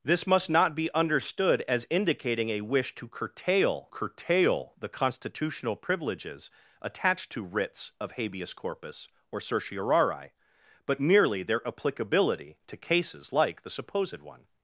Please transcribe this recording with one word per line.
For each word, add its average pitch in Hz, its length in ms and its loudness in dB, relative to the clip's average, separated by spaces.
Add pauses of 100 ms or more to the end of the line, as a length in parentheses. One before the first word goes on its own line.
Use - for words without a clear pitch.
This 165 220 2
must 185 240 4
not 160 240 4
be 160 200 -2
understood 156 720 2
as 123 240 0
indicating 135 580 0
a 107 120 -2
wish 120 340 0
to 120 120 -12
curtail 113 840 -2
curtail 110 920 0
the 104 120 -10
constitutional 131 880 -2
privileges 160 760 -6 (320)
attached - 480 -2
to 110 120 -6
writs 95 560 -4
of 101 140 -8
habeas 95 400 -6
corpus - 560 -10 (220)
or 107 100 -6
certiorari, 101 920 0 (520)
but 139 160 0
merely 143 420 4
their 110 240 0
applicability 113 1000 0
to - 100 -12
cases 165 560 -2
like 127 300 2
the 92 80 -12
supposed 98 500 -6
one. 71 240 -20 (180)